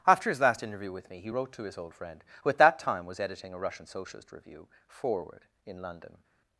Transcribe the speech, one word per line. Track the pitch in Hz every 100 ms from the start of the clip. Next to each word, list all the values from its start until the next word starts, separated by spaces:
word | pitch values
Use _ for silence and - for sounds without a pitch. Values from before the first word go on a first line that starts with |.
| -
After | 185 233
his | 139
last | 131 113
interview | 110 101 98
with | 92 -
me | 92
he | 104
wrote | 127 131
to | -
his | 101 92
old | 85
friend, | - 85 80 - -
who | 147
at | 135
that | 156 165
time | - 95 87
was | 92
editing | 98 95 95
a | 90
Russian | 92 - 76
socialist | 98 92 53 -
review, | 73 - 78 80 - _
Forward, | - 131 98 78 - _ _ -
in | 92
London. | 92 85 - - _ _ _